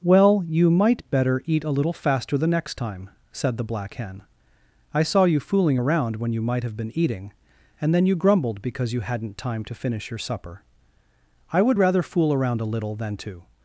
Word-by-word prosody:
"Well, 195 +2 +7
you 165 +1 +4
might 210 +7 +3
better 130 -1 +1
eat 160 -2 0
a 155 - -4
little 145 +4 0
faster 140 -3 -1
the 155 +4 +1
next 170 -2 -1
time," 100 -6 -8 0.2
said 125 -5 -2
the 120 - -3
Black 105 -3 -7
Hen. 100 -5 -10 0.7
"I 155 - +4
saw 185 +5 +4
you 160 -4 +3
fooling 165 -3 +2
around 125 -3 0
when 115 +1 -3
you 115 -1 -2
might 120 +2 -2
have 115 -3 -6
been 115 +4 -7
eating, 105 - -2 0.5
and 155 +2 +2
then 180 +1 +4
you 195 - +3
grumbled 170 - +2
because 125 0 -4
you 125 - -2
hadn't 115 -2 -6
time 115 -4 -5
to 120 - -10
finish 120 -1 -5
your 115 - -7
supper." 95 -7 -8 0.9
"I 185 +4 +4
would 245 -2 +3
rather 185 -1 +4
fool 160 -4 +1
around 125 -4 0
a 115 - -3
little 110 -1 -4
than 105 -1 -6
to 95 -4 -12
130 Hz, 205 wpm, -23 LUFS, 115-165 Hz, 0.9 s, Well